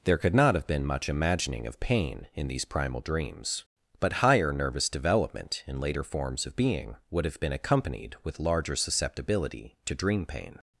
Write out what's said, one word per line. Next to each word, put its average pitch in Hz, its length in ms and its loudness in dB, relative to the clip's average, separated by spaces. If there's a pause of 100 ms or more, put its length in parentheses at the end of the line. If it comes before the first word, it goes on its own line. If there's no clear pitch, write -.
There 87 140 4
could 87 160 2
not 131 220 8
have 76 100 0
been 71 200 0
much 69 240 -2
imagining 73 580 0
of 58 120 -10
pain 80 540 0
in 71 140 -4
these 65 180 -4
primal 65 360 -2
dreams. 80 640 -4 (340)
But 92 220 0
higher 117 300 6
nervous 69 380 0
development 80 800 0
in 67 120 -4
later 69 240 -2
forms 69 440 -4
of - 80 -12
being 76 400 0 (160)
would 82 140 0
have 80 140 -4
been 71 140 -2
accompanied 69 720 0
with - 160 -6
larger 80 360 0
susceptibility 69 1080 -2
to - 80 -4
dream 98 320 0
pain. - 360 -12 (200)